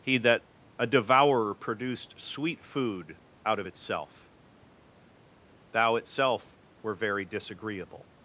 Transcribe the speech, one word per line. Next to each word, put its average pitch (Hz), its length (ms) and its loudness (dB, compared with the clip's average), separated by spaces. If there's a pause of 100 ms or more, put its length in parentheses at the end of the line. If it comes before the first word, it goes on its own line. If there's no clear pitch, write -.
He, 131 160 2
"That 117 300 4 (320)
a 120 80 0
devourer 123 640 4
produced 120 640 -8
sweet - 460 -8
food 95 540 -4 (240)
out 110 160 0
of 92 80 -8
itself, - 680 -10 (1400)
thou 113 220 4
itself 123 640 -2 (220)
were 107 140 -6
very 101 280 -2
disagreeable." 98 840 -10 (160)